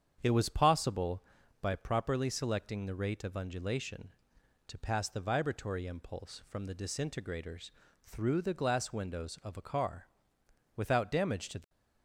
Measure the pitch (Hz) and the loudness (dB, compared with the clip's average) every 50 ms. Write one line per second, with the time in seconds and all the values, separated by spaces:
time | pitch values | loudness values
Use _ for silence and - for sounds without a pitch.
0 | _ _ _ - - 120 117 117 113 - - - 151 156 160 - - 127 104 95 | _ _ _ 0 4 6 6 6 4 2 2 6 6 6 6 6 2 0 0 2
1 | 90 87 90 95 _ - - - - _ _ _ - 98 95 - _ - 117 113 | 0 0 -2 -4 _ -18 -20 -20 -20 _ _ _ 0 0 0 -2 _ 0 2 2
2 | - - 135 127 135 131 - - 135 120 110 101 - - 110 101 98 95 95 90 | 2 2 0 0 0 0 0 -2 0 0 0 0 0 -2 -4 -4 -2 -4 -2 0
3 | 98 101 107 - - 95 90 98 92 90 87 90 87 98 117 131 - - - - | 0 0 0 -2 -4 -4 -4 -2 -4 -2 -4 -2 -2 0 0 0 -2 -6 -8 -10
4 | - 92 - _ _ _ _ - _ _ _ _ _ - - - - - 113 107 | -12 -14 -18 _ _ _ _ -20 _ _ _ _ _ -14 -12 -8 -2 0 0 0
5 | 101 - - 107 90 104 117 143 156 147 120 - - 107 95 90 90 90 87 85 | 0 -2 -4 -4 -2 0 0 2 2 0 -4 -4 -4 -2 -2 -2 -2 -4 -6 -8
6 | - - 90 87 - - - - - - - 101 101 92 95 92 101 92 - - | -8 -8 -8 -8 -8 -10 -14 -16 -14 -8 -6 -6 -4 -4 -4 -4 -4 -4 -2 -4
7 | 147 156 - 131 98 92 87 82 80 80 85 85 - - _ - - - _ _ | -4 -4 -4 -6 -4 -4 -4 -4 -4 -8 -10 -10 -12 -16 _ -20 -20 -20 _ _
8 | _ - - - 107 120 143 175 180 196 175 - 143 127 123 127 - - - 110 | _ -14 -4 2 2 4 4 4 2 0 -2 2 2 4 4 2 0 -2 -2 -4
9 | 98 90 87 85 82 85 - - - 107 90 95 - - - 143 135 92 92 92 | -2 -2 -2 -4 -4 -6 -8 -8 -10 -8 -8 -8 -8 -2 0 0 0 0 -2 -8
10 | - _ _ _ _ _ _ _ _ _ _ _ _ _ _ - 107 - 131 120 | -16 _ _ _ _ _ _ _ _ _ _ _ _ _ _ -4 2 4 4 4
11 | 107 95 - 160 196 175 113 87 - - - 92 - _ _ _ _ _ _ _ | 4 4 2 2 4 4 2 -2 -2 -6 -8 -10 -10 _ _ _ _ _ _ _